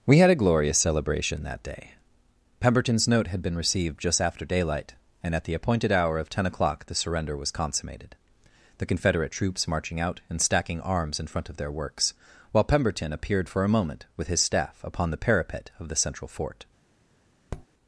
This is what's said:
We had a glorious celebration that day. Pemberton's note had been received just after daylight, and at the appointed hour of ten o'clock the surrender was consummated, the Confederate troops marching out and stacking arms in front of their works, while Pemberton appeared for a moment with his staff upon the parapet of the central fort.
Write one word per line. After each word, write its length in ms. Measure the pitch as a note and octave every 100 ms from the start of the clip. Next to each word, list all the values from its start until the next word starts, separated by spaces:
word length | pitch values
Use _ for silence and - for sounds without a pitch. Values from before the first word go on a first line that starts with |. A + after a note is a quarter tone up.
We 140 | - D3
had 140 | F#3
a 40 |
glorious 440 | E3+ F#2+ D#2+ D2 D2+
celebration 640 | E2+ D#2 C#2+ D2+ - D#2
that 180 | D2+ C2
day. 300 | C#2+ - - - _ _ _ _ _ _
Pemberton's 480 | B2 A#2+ B2 A2+ A#2
note 200 | A#2 F#2
had 160 | F#2+
been 120 | F2+
received 460 | E2+ E2+ G2 E2+ D2
just 180 | F2 -
after 260 | F2 -
daylight, 500 | D2+ F2+ E2 D2+ - - _ _
and 140 | E2+
at 80 | E2
the 100 | -
appointed 380 | E2 - A#2 A2
hour 260 | F#2+ E2+ D#2+
of 100 | D#2
ten 200 | - F#2
o'clock 400 | - D#2+ D2 -
the 80 |
surrender 420 | F2 - E2 D2+ C#2+
was 140 | C#2+
consummated, 640 | - D#2 - C#2 C2 - - _ _ _ _ _ -
the 60 | -
Confederate 440 | F2+ G2+ E2+ D2
troops 360 | - G2 F#2 -
marching 320 | D#2+ - E2
out 220 | E2+ - _
and 140 | E2
stacking 400 | - F#2 - E2+
arms 380 | - F#2 D#2 -
in 80 | D#2
front 220 | F2+ D#2
of 80 | D2+
their 140 | D2
works, 440 | D2 C#2+ - - - - - -
while 120 | A2
Pemberton 500 | G2+ D3 A#2+ - D#2
appeared 340 | D2+ - G2 E2
for 160 | F#2+
a 60 | G2+
moment 380 | A2+ E2+ C2 - -
with 100 | D#2+
his 140 | E2+
staff 380 | - F#2 D2 -
upon 280 | D#2 - E2+
the 100 | D#2
parapet 480 | - G2+ E2+ - - -
of 80 | D#2+
the 80 |
central 320 | - - C#2 -
fort. 380 | - D2+ - - _ _ _ _ _ _ _ _ - - _